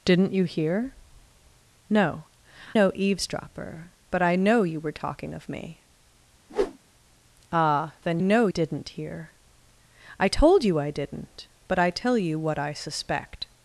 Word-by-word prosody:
"Didn't 185 +1 +4
you 190 -1 +3
hear?" 175 +11 -2 0.9
"No. 195 -8 +2 0.5
no 200 -5 +5
eavesdropper, 180 -3 -4 0.2
but 180 -1 0
I 175 0 +4
know 210 +5 +5
you 160 -3 -4
were 150 0 -5
talking - - -8
of - - -15
me." - - -11 1.7
"Ah, 155 -2 +2
then 170 -1 -1
know 210 +5 +4
didn't 160 -5 -3
hear." 155 +1 -11 0.9
"I 190 - +4
told 335 - +6
you 175 -6 +2
I 145 0 -3
didn't, 145 -1 -10 0.2
but 185 -1 0
I 175 0 +4
tell 245 +6 0
you 165 -7 -1
what 155 -2 -2
I 145 +1 -3
suspect." - - -6
175 Hz, 135 wpm, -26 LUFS, 155-195 Hz, 1.7 s, told